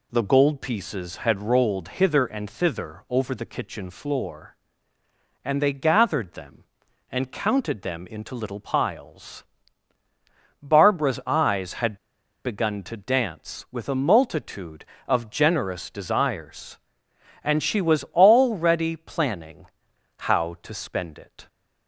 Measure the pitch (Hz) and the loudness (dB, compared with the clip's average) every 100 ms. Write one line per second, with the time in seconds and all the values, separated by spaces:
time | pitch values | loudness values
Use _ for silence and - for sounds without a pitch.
0 | _ 117 101 135 143 147 - 110 - 98 | _ -2 4 6 6 2 -4 -6 -4 -6
1 | 90 - 117 101 104 123 120 95 82 - | -6 -2 -2 0 2 2 2 -2 -6 -2
2 | 185 143 123 107 104 - 175 107 80 82 | 2 2 0 -4 -10 -2 -2 -2 -8 -12
3 | _ 123 131 120 117 - 113 - 92 - | _ -2 -2 -6 -6 -8 -8 -8 -8 -8
4 | 143 139 95 76 - _ _ _ _ _ | -4 -2 -4 -8 -18 _ _ _ _ _
5 | _ _ _ _ 131 139 143 139 156 180 | _ _ _ _ -4 0 0 0 2 4
6 | 233 143 92 - 71 - _ _ _ _ | 2 0 -4 -10 -16 -20 _ _ _ _
7 | _ 127 127 - 202 262 - 110 98 82 | _ -6 -6 -4 0 0 -2 -6 -6 -8
8 | 90 107 104 127 110 101 - 151 113 80 | -10 -10 -10 -8 -8 -8 -4 -2 -2 -6
9 | 73 82 - - _ _ _ _ _ _ | -16 -20 -18 -18 _ _ _ _ _ _
10 | _ _ _ _ _ _ 143 151 190 180 | _ _ _ _ _ _ 4 8 8 6
11 | 143 117 - 147 135 101 92 - 117 101 | 0 0 -2 0 2 0 -4 -2 -4 -4
12 | _ _ _ _ 127 104 110 104 92 110 | _ _ _ _ -8 -2 -2 -2 -8 -12
13 | - 131 101 78 - - - 123 110 131 | -2 -2 -2 -6 -14 -16 -8 -8 -4 -2
14 | 143 220 269 160 - - 85 78 - - | 4 4 4 -4 -6 -10 -10 -12 -20 -20
15 | - 123 110 - 147 170 95 90 - 107 | -2 -2 -2 2 2 2 -2 -6 -8 -10
16 | 92 113 135 92 76 - - - _ _ | -2 0 0 -2 -10 -18 -20 -20 _ _
17 | _ _ _ - 147 151 - 214 165 156 | _ _ _ -8 0 0 0 0 2 2
18 | - 170 196 233 262 202 170 165 165 160 | 2 6 8 8 4 2 0 2 -2 -4
19 | - - 143 90 80 78 87 _ _ _ | -8 -2 -2 -2 -8 -16 -20 _ _ _
20 | _ _ - 95 85 85 - 107 - 98 | _ _ 0 2 2 -6 -12 -12 -6 -6
21 | 85 78 - - - _ _ _ | -6 -12 -18 -20 -20 _ _ _